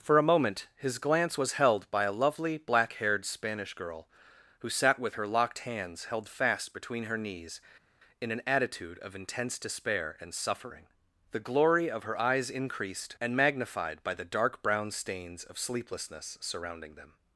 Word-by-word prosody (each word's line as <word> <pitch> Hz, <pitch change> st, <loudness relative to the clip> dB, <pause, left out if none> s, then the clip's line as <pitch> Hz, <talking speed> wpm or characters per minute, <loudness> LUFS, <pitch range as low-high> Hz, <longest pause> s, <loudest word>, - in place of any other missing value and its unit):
For 150 Hz, -1 st, +7 dB
a 150 Hz, -, +8 dB
moment 155 Hz, -, +4 dB
his 130 Hz, -4 st, -3 dB
glance 160 Hz, +3 st, +2 dB
was 135 Hz, -3 st, +1 dB
held 105 Hz, -, +4 dB
by 105 Hz, -1 st, +3 dB
a 100 Hz, -, +1 dB
lovely 150 Hz, +7 st, +1 dB
black 120 Hz, -7 st, +3 dB
haired 105 Hz, -2 st, +1 dB
Spanish 105 Hz, -3 st, -4 dB
girl, 80 Hz, -1 st, -9 dB, 0.5 s
who -, -, -6 dB
sat -, -, +5 dB
with -, -, -4 dB
her 105 Hz, -1 st, -3 dB
locked 115 Hz, +3 st, +2 dB
hands 105 Hz, -10 st, -6 dB
held 110 Hz, -3 st, -5 dB
fast -, -, +1 dB
between 115 Hz, -2 st, -6 dB
her 115 Hz, +1 st, -2 dB
knees, 95 Hz, -7 st, -8 dB, 0.6 s
in 120 Hz, -, -4 dB
an 115 Hz, +2 st, -3 dB
attitude 125 Hz, -10 st, 0 dB
of 100 Hz, -1 st, -12 dB
intense 120 Hz, +6 st, -4 dB
despair -, -, -2 dB
and -, -, -14 dB
suffering, -, -, -4 dB, 0.5 s
the 110 Hz, -, -3 dB
glory 160 Hz, +8 st, +4 dB
of 110 Hz, -2 st, -5 dB
her 110 Hz, +1 st, -4 dB
eyes 130 Hz, 0 st, +3 dB
increased 130 Hz, -8 st, -5 dB
and 120 Hz, +1 st, -1 dB
magnified 135 Hz, -4 st, +2 dB
by -, -, -1 dB
the -, -, -8 dB
dark -, -, 0 dB
brown 105 Hz, 0 st, +1 dB
stains 90 Hz, -3 st, -6 dB
of -, -, -16 dB
sleeplessness 120 Hz, -1 st, -5 dB
surrounding 85 Hz, -3 st, -7 dB
them. -, -, -20 dB
115 Hz, 175 wpm, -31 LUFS, 100-135 Hz, 0.6 s, a